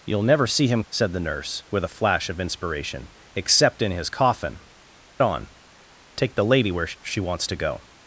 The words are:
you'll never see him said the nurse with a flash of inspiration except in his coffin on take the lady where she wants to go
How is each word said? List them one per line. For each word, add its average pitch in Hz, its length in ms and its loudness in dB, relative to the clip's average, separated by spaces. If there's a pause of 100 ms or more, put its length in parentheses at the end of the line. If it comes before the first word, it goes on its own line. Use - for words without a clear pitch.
you'll 104 180 0
never 131 240 4
see 143 200 2
him 117 220 2
said 92 240 0
the 90 60 -2
nurse 73 500 -6
with 98 140 0
a 87 40 -4
flash 95 420 0
of 87 100 -6
inspiration 80 720 -6 (260)
except - 460 2
in 101 100 0
his 85 180 -4
coffin 117 520 0 (640)
on 90 260 0 (680)
take - 180 -2
the 101 100 2
lady 117 260 4
where 85 180 -2 (120)
she - 200 -6
wants 90 280 -2
to 92 80 -4
go 76 260 -4 (240)